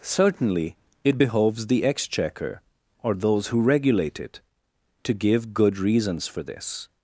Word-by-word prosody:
Certainly, 110 - +1 0.3
it 140 -1 +3
behoves 110 -4 +2
the 125 +2 +2
exchequer, 140 +2 -2 0.4
or 110 -3 0
those 105 +1 0
who 115 -1 +1
regulate 130 - +2
it, - - -12 0.6
to - - 0
give 110 +2 0
good 100 -2 +3
reasons 100 -4 0
for - - -7
this. - - -9
110 Hz, 135 wpm, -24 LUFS, 100-125 Hz, 0.6 s, it